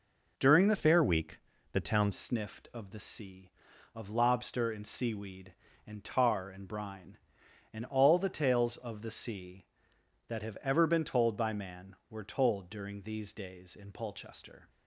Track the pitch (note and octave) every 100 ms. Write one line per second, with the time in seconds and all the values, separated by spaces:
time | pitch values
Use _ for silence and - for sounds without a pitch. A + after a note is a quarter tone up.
0 | _ _ _ _ C3 D#3 G3+ G#3 D#3 E3+
1 | B2 E2 D#2+ - _ _ _ G2 - A2
2 | G#2 - - A#2 G#2 - - A2+ G2+ G#2
3 | - - G2 F#2+ F#2 _ _ - - A2+
4 | G2+ A2 A#2+ B2 - B2+ A#2 G#2+ G#2 -
5 | A#2+ G#2 G2+ F#2 F#2+ _ _ _ - G#2+
6 | - - B2 G#2 F#2+ F#2+ F#2+ G#2+ G#2 F#2+
7 | E2+ E2+ _ _ - - _ A2 A#2 C3+
8 | C#3 F3 F#3 - C#3+ B2 A#2+ - A#2+ A2
9 | A2 - - G2+ F2+ F#2 _ _ _ _
10 | _ _ _ A2+ A2 G2+ C3+ C#3 E3 E3
11 | D#3 B2+ A#2 G#2 A2+ G#2 F#2+ F2+ F#2+ -
12 | _ A2 G2+ - B2+ G2+ F2+ G#2+ G2 G2+
13 | G2+ A2 G2+ - F#2+ F2+ F#2 - G2+ -
14 | A2 G2 G2+ - - - - _